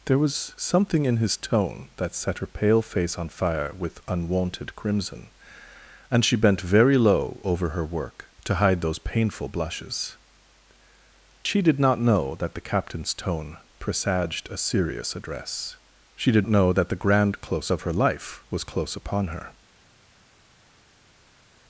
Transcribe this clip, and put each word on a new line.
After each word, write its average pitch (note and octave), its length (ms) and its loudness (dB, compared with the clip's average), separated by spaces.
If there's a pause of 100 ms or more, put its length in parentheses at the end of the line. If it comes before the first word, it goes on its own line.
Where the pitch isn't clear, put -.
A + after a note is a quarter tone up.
There C3+ 120 4
was - 400 -2
something F3 480 2
in A#2+ 120 2
his A2+ 200 0
tone G2 600 -2
that - 180 -4
set - 240 -4
her - 80 -4
pale A2 340 2
face F2 380 -2
on E2 100 -4
fire D#2+ 440 -2
with F2+ 340 -8
unwonted F2+ 680 -2
crimson, - 540 -4 (800)
and A#2+ 160 4
she A#2+ 100 2
bent G#2 240 4
very A2 380 6
low G2 460 4
over F2+ 260 0
her D#2+ 160 -2
work D#2 480 -8 (120)
to G2+ 100 0
hide F#2 260 4
those D#2+ 160 -2
painful - 520 -2
blushes. - 680 -6 (1300)
She - 180 0
did D#3 180 4
not C3 200 2
know F#2+ 360 2
that E2+ 200 -6
the - 60 -8
Captain's - 520 -4
tone D#2 460 -6 (180)
presaged - 720 -4
a - 80 -8
serious D2 580 -2
address; - 600 -10 (380)
she - 160 2
did G#2+ 160 4
know G2 280 4
that F#2 160 2
the F#2 120 -4
grand G2+ 380 2
close - 320 -4
of F2 140 0
her E2 120 -4
life G2 580 -2
was F2+ 120 -4
close - 320 -4
upon G2+ 340 -4
her. - 260 -12 (2250)